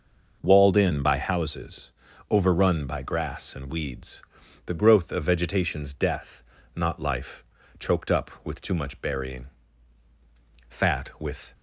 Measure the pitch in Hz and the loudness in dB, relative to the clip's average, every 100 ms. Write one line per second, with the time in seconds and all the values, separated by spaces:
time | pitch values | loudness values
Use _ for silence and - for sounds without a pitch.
0 | _ _ _ _ - 98 98 98 95 73 | _ _ _ _ 6 8 8 6 4 2
1 | 69 69 - 90 78 69 55 - - _ | 0 0 -2 -2 -2 -6 -10 -14 -16 _
2 | _ - - 107 92 85 95 82 71 69 | _ -20 0 2 4 4 2 2 -4 -6
3 | 65 85 76 67 - 69 67 82 73 60 | -4 -4 -4 -6 -8 -8 -8 -6 -6 -8
4 | - - _ _ - - - 85 107 107 | -12 -14 _ _ -20 -18 -8 2 6 6
5 | 85 85 76 87 85 98 87 76 73 - | 4 -4 0 0 0 -2 -4 -6 -8 -2
6 | 90 78 - - _ _ _ - 82 - | -2 -2 -10 -20 _ _ _ -4 -4 -2
7 | 73 64 - - _ _ _ - - 87 | -4 -4 -8 -16 _ _ _ -12 -2 -2
8 | - 85 - - - 76 - 85 67 - | 2 0 0 -12 -10 -8 -2 -2 -2 -6
9 | 76 67 65 64 62 _ _ _ _ _ | -6 -4 -6 -10 -14 _ _ _ _ _
10 | _ _ _ _ _ - _ - 92 69 | _ _ _ _ _ -20 _ -2 -2 0
11 | 69 - 76 69 - _ | -6 -8 -8 -8 -14 _